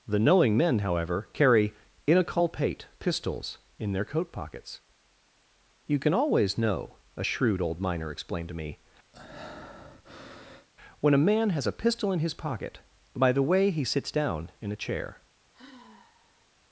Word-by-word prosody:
The 105 -1 +1
knowing 120 - +6
men, 160 -8 +3
however, 90 0 -2
carry" 115 -7 +5 0.3
Inculpate" 175 +1 +1
pistols - - -3 0.2
in 105 - -4
their 100 +2 -2
coat 165 - -3
pockets." - - -11 1.1
You 145 -1 +1
can 150 +3 +2
always 185 - +2
know," 110 -5 -2 0.2
a - - -6
shrewd 95 -4 +1
old 85 0 -3
miner 85 -4 -3
explained 85 +3 -7
to 90 - -9
me," 75 -2 -9 2.2
when 145 -1 +5
a 140 +3 +5
man 215 +1 +3
has 145 -8 -2
a - - -3
pistol 230 -3 +1
in 180 - -1
his 165 0 -1
pocket, 145 -8 -7 0.3
by 130 0 +4
the 135 +2 +2
way 190 +7 +4
he 155 -7 -2
sits 140 +3 -1
down 95 - -2
in 105 -1 -5
a 105 - -8
chair. - - -5
130 Hz, 145 wpm, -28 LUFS, -, 2.2 s, knowing